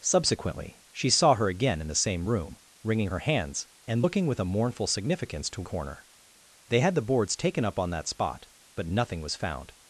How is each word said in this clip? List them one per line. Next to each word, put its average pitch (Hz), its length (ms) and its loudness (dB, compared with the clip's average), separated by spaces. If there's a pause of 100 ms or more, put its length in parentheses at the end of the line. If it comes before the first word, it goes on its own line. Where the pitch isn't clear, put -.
Subsequently, - 880 0
she - 200 0
saw 147 240 6
her 107 120 2
again 95 320 2
in 78 60 -4
the 76 80 -4
same 87 340 0
room, 107 300 -2 (260)
wringing 110 260 2
her 87 100 -2
hands, 101 480 -2 (180)
and 117 180 2
looking 180 280 2
with 123 100 0
a 101 60 0
mournful 107 420 0
significance 107 640 -4
to - 120 -8
corner. 76 440 -6 (640)
They 117 100 4
had 175 160 2
the 143 60 2
boards 110 340 2
taken 120 300 0
up 98 120 -2
on 90 120 0
that 80 180 -4
spot, - 400 -4 (260)
but 92 140 -6
nothing 95 320 -2
was 76 160 -6
found. 73 380 -6 (160)